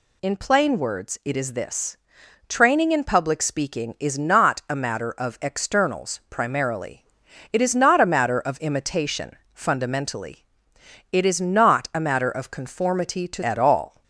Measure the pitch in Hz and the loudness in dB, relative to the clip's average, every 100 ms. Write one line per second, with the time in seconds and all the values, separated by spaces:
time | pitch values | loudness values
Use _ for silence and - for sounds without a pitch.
0 | _ _ 190 196 - 269 294 226 127 95 | _ _ -4 -4 2 4 4 0 0 -2
1 | 95 - 143 135 131 120 - - - - | -6 -8 -4 -4 -4 -6 -6 -6 -8 -12
2 | _ _ - _ _ - 240 294 320 311 | _ _ -20 _ _ 2 4 4 2 0
3 | - 185 160 156 - - 139 120 113 - | 2 0 2 -2 -2 -4 -4 -4 -8 -6
4 | 143 139 151 208 180 113 - 139 127 113 | -6 -4 2 4 4 0 -6 -4 -2 -2
5 | 117 - 127 - 143 - - 208 175 87 | -4 -4 -8 -6 -8 -6 -2 0 0 -4
6 | 64 - _ - 120 139 131 107 90 - | -10 -12 _ -6 -4 -2 -2 -4 -8 -14
7 | _ _ _ - - 220 247 247 269 339 | _ _ _ -20 -4 0 0 4 4 6
8 | 202 147 123 123 - 131 156 139 - 180 | 4 4 2 0 -2 -6 -4 -4 -2 -4
9 | 147 - 73 - _ - - 135 123 135 | -4 -6 -10 -14 _ -6 -2 -2 -2 -4
10 | 139 107 85 - _ _ _ _ - - | -6 -8 -12 -16 _ _ _ _ -20 -20
11 | _ 185 185 180 180 196 226 127 - 165 | _ 0 0 0 0 4 6 4 0 -4
12 | 156 135 127 131 - - 127 - 180 185 | 0 0 0 -4 -8 -12 -12 -4 -2 0
13 | 170 185 175 - 117 107 135 101 - _ | -4 -6 -8 -4 -2 2 4 4 0 _